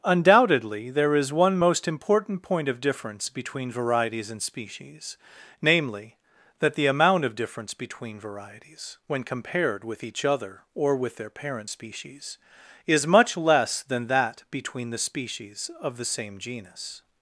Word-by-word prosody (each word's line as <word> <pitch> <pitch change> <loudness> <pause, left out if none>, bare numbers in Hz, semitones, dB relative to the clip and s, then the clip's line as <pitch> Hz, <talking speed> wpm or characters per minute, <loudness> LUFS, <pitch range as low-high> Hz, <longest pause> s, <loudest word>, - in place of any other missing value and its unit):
Undoubtedly 175 - +5
there 145 +2 +2
is 145 -2 +1
one 180 +4 +4
most 175 -1 +3
important 205 +4 0
point 165 -8 -2
of 120 -2 -5
difference 115 -7 -3
between 130 0 -8
varieties 120 -2 -1
and 110 -3 -10
species, - - -9 0.4
namely, 125 -9 +2 0.4
that 155 - +2
the 150 -2 +1
amount 155 +3 +5
of 115 - -5
difference 115 -1 -7
between 115 -3 -12
varieties, 105 +7 -14
when 140 -5 -4
compared 125 - -3
with 115 -1 -10
each 115 -2 -7
other 140 -10 -2
or 140 -1 +1
with 125 -3 -5
their 110 -2 -11
parent 130 -8 -9
species, 115 +6 -11 0.5
is 155 -1 +3
much 225 +4 +7
less 160 -2 +3
than 120 -2 -4
that 130 +1 0
between 125 -3 -8
the 115 - -6
species 115 - -5
of 120 - -6
the 120 - -7
same 105 -4 -4
genus. 115 -3 -11
130 Hz, 150 wpm, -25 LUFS, 115-155 Hz, 0.5 s, much